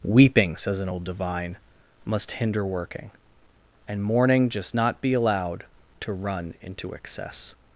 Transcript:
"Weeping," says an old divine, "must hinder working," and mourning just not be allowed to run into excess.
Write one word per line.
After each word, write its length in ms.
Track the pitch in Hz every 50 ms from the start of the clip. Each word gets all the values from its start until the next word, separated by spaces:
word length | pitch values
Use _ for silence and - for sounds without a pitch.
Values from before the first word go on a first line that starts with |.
| -
"Weeping," 540 | 90 107 123 139 127 - 120 101 85 80
says 220 | - - 104 101 95
an 100 | 98
old 180 | 95 90 90 87
divine, 520 | 92 90 92 92 90 90 87 87 87 90 - _ _ _ _ _ _ _ _ -
"must 280 | 107 110 104 - -
hinder 320 | - - 117 110 104 107 101
working," 460 | 98 92 90 87 - - - - 101 - _ _ _ _ _ _ _ _ _ _ _ _ _ _
and 160 | - 104 101
mourning 460 | 101 104 113 120 127 131 131 131 127 120
just 260 | - 104 92 -
not 280 | - 117 113 120 - -
be 120 | - 131
allowed 520 | 127 123 117 113 104 95 90 87 87 - - - _ - - _ _ _
to 120 | - -
run 420 | 101 92 95 101 98 90 85 85 - _
into 300 | - 92 95 - - 92
excess. 600 | - - - - - - - - - - - - - _ _ _ _